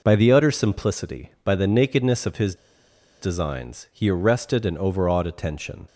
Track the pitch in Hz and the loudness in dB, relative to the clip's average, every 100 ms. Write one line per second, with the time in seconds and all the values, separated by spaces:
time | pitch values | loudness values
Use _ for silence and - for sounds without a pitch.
0 | 110 107 117 135 147 - 110 - 107 - | 4 6 6 6 4 0 -2 0 -4 -4
1 | 87 65 62 _ - 95 98 113 139 139 | -10 -12 -14 _ -4 0 2 2 2 0
2 | 127 120 101 - 104 90 _ _ _ _ | 0 0 -4 -4 -4 -4 _ _ _ _
3 | _ _ 95 87 78 67 60 60 - _ | _ _ -6 -4 -4 -6 -12 -16 -20 _
4 | 104 90 101 120 - 123 107 85 95 95 | 0 2 2 0 0 -2 -2 -2 -2 0
5 | 87 90 85 - 82 76 - 90 92 | 0 0 -2 -6 -8 -8 -12 -14 -18